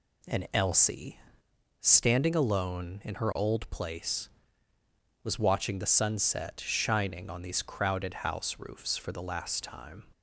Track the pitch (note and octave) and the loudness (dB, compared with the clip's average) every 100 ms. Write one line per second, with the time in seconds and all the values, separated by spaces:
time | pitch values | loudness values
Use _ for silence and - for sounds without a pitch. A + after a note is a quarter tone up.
0 | _ _ - A2+ F#2 - F#2+ F#2+ - - | _ _ -4 -2 0 2 4 4 2 0
1 | - - - - _ _ _ _ - - | -10 -14 -20 -20 _ _ _ _ 4 6
2 | A#2+ B2 D#3+ E3 B2 G2 F#2 F2+ F2 G2 | 6 4 4 2 2 2 0 -4 -6 -8
3 | - G#2+ A2 E2 G#2+ A2 - - E2+ E2 | -8 -2 0 2 2 2 0 -4 -4 -4
4 | - - - - _ _ _ _ _ _ | -4 -4 -6 -18 _ _ _ _ _ _
5 | _ _ A2+ G2+ G#2 F#2+ - G2 G#2 - | _ _ -6 2 4 4 0 -2 2 4
6 | G#2+ G#2+ - - E2+ - - - - A2 | 4 2 0 -2 -6 -8 -4 -2 2 2
7 | G2 F2+ F#2 F2 F#2 F2+ - - G2 F#2+ | 2 -4 -8 -8 -4 -4 -6 0 0 2
8 | F#2 - E2 E2+ - - - - - - | -2 -4 -4 -2 -6 -8 -12 -10 -6 -4
9 | - F#2+ F2+ E2+ - - - - C#2+ F#2 | -4 -6 -4 -6 -4 -6 -6 -12 -14 -14
10 | - _ | -18 _